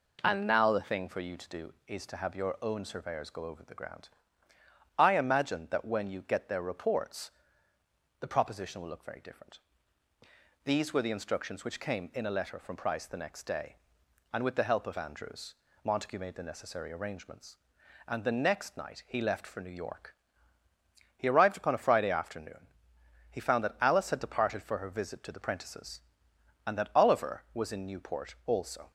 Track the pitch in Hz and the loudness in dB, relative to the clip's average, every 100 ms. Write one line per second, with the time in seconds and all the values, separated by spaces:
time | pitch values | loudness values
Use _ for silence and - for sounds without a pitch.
0 | _ - 208 202 208 - 110 104 - 101 | _ 0 2 2 4 6 6 4 0 -4
1 | 87 95 90 87 - 85 82 - - 98 | -2 -6 -6 -8 -10 -10 -10 -14 -10 -10
2 | - 92 92 92 95 - 113 107 95 90 | -8 -6 -4 -2 -2 -2 -2 -4 -4 -8
3 | 87 80 76 - 82 78 - - 50 50 | -6 -8 -8 -8 -10 -10 -16 -12 -10 -12
4 | - _ _ _ _ _ _ _ _ - | -18 _ _ _ _ _ _ _ _ 6
5 | 165 185 127 135 139 87 80 - 113 110 | 6 6 4 2 2 -4 -2 -4 0 -2
6 | 101 95 - 104 - 95 90 - 226 208 | -2 -8 0 -2 0 -4 -4 -2 0 0
7 | - - - _ _ _ _ _ _ _ | -2 -12 -14 _ _ _ _ _ _ _
8 | _ _ - 139 - 101 92 101 85 - | _ _ 0 2 2 -2 -8 -8 -8 -10
9 | - - - - - - _ _ _ _ | -10 -14 -16 -20 -20 -20 _ _ _ _
10 | _ _ - - _ _ 139 147 151 143 | _ _ -20 -20 _ _ 0 2 4 2
11 | 117 104 - 101 - 95 120 - - 110 | 2 -2 0 -2 -2 -8 -8 -6 -4 -4
12 | 90 127 107 98 90 - - 90 101 78 | -4 -6 -2 -2 -4 -8 -10 -4 -2 -2
13 | - 95 78 - - 82 73 - _ _ | -6 -8 -8 -10 -6 -4 -6 -16 _ _
14 | _ _ _ 117 127 127 113 110 110 92 | _ _ _ -2 0 0 2 2 0 -6
15 | 76 73 - - - - _ _ 104 104 | -8 -8 -12 -10 -14 -16 _ _ 0 0
16 | - 101 92 90 85 78 - 90 76 85 | -2 -8 -6 -6 -8 -8 -10 -8 -8 -6
17 | 104 92 - - - - _ _ - - | -6 -6 -14 -18 -18 -20 _ _ -20 -20
18 | - 117 110 117 156 202 - - 78 - | -6 -2 0 2 2 2 -4 -10 -12 -12
19 | - 123 110 95 - - 92 90 85 - | -6 -2 0 -2 -6 -12 -10 -8 -10 -10
20 | - _ _ _ _ _ _ _ _ _ | -16 _ _ _ _ _ _ _ _ _
21 | _ _ 127 135 196 - 156 123 - 113 | _ _ 4 8 6 6 0 2 6 6
22 | 104 85 - - 78 - - _ _ _ | 6 0 -2 -10 -14 -16 -20 _ _ _
23 | - - - - - 120 107 - 123 180 | -20 -20 -12 -4 2 4 2 4 6 6
24 | - 135 - - 107 104 - 101 95 98 | 2 -2 0 2 2 2 -4 -4 -2 -4
25 | 95 - - - - 95 - - - - | -4 -6 -10 -6 -4 -4 -6 -14 -14 -16
26 | _ _ _ _ _ _ - 104 104 147 | _ _ _ _ _ _ -6 -2 4 8
27 | 220 165 67 - _ 117 107 104 95 95 | 8 6 0 -8 _ -4 -4 -4 -6 -8
28 | - 73 67 - - 110 85 - 80 | -6 -6 -8 -10 0 0 0 -12 -14